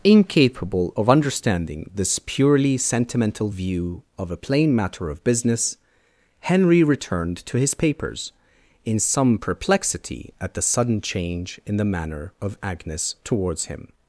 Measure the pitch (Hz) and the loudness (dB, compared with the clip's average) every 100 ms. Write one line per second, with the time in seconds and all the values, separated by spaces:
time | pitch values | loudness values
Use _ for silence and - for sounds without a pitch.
0 | 196 214 196 165 127 - 90 95 90 - | 8 8 6 4 4 2 -4 -2 -2 0
1 | 107 143 143 - 120 87 80 76 - 98 | 4 4 4 -2 -2 0 -2 -8 -10 -4
2 | 92 - - - 139 143 139 127 - 117 | -2 -4 -6 2 4 4 4 0 0 -2
3 | 120 123 107 - 107 95 92 92 87 87 | 0 0 0 0 -4 -2 -4 -2 -4 -8
4 | _ - 90 85 - 139 156 120 92 - | _ -10 -8 -8 -2 2 4 2 0 -6
5 | 85 80 123 120 120 117 - - _ _ | -8 -2 0 0 0 0 -4 -8 _ _
6 | _ _ _ _ - 185 180 170 151 135 | _ _ _ _ 0 4 6 6 4 2
7 | - 87 85 87 - 123 139 - 160 147 | -2 -4 -4 -6 -4 -2 -2 0 -2 -2
8 | 65 57 - _ _ _ _ _ - 107 | -8 -8 -14 _ _ _ _ _ -4 -2
9 | - 139 131 110 - 87 - 196 - - | 0 2 2 2 -2 -4 0 0 0 -8
10 | - 62 - _ 92 - - - 120 107 | -10 -12 -12 _ -10 -4 -2 0 0 -2
11 | - 98 87 87 90 - - 104 104 92 | -2 -6 -4 -6 -8 -12 -6 -2 0 -2
12 | 80 76 85 _ 104 - 98 87 - 78 | -6 -8 -12 _ -10 -8 -10 -8 -10 -8
13 | - - - 117 90 80 - - - _ | -8 -10 -4 -2 -2 -4 -8 -12 -16 _